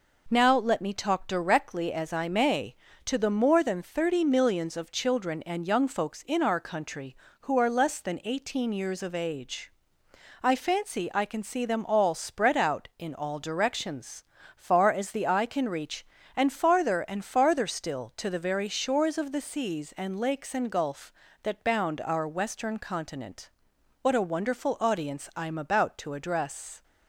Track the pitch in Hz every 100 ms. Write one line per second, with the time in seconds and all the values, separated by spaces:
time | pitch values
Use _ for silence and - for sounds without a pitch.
0 | _ _ - 240 254 262 220 220 196 202
1 | 214 190 - 185 170 247 - 180 170 160
2 | 160 165 170 196 277 170 107 - _ -
3 | - 254 214 208 254 330 277 180 - -
4 | 339 349 311 254 254 180 165 170 165 -
5 | 254 254 185 156 - 170 175 220 269 -
6 | 156 - - 330 269 170 - 160 151 151
7 | 135 - - _ - 262 240 240 294 -
8 | - 175 214 269 - 262 240 202 190 185
9 | 190 175 170 143 120 - - _ _ _
10 | _ - - - 254 262 - 381 415 -
11 | 175 196 208 220 202 254 240 226 202 214
12 | 190 160 - - 226 294 170 139 - -
13 | 165 139 147 147 151 160 220 - 196 135
14 | - - _ _ - _ - 180 208 175
15 | 196 220 156 190 240 277 247 165 151 -
16 | - _ - - 269 - 330 359 294 175
17 | - 196 - 254 285 330 196 - 175 135
18 | 120 - 208 180 175 196 202 - - 277
19 | 311 311 285 277 - 294 233 156 147 -
20 | 190 190 247 277 - 262 240 180 151 139
21 | - _ - _ 214 202 226 226 175 156
22 | - 160 156 165 202 - 226 220 - 175
23 | 156 143 104 - - _ _ _ _ _
24 | 262 254 180 165 214 247 285 233 226 196
25 | 143 143 - - 165 160 147 208 175 -
26 | - 143 170 170 139 - - - _ _